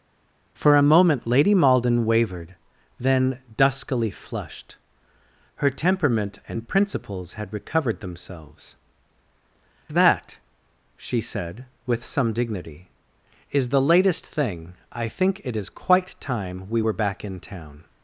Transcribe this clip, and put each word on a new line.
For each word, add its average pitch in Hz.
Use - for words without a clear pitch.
For 147
a 143
moment 151
Lady 143
Malden 123
wavered, 92
then 131
duskily 127
flushed; -
her 143
temperament 135
and 107
principles 104
had 104
recovered 113
themselves. 85
"That," 151
she -
said 101
with 120
some 117
dignity, 92
"is 131
the 135
latest 175
thing, 90
I 120
think 185
it 120
is 104
quite -
time 95
we 113
were 110
back 101
in 95
town." 78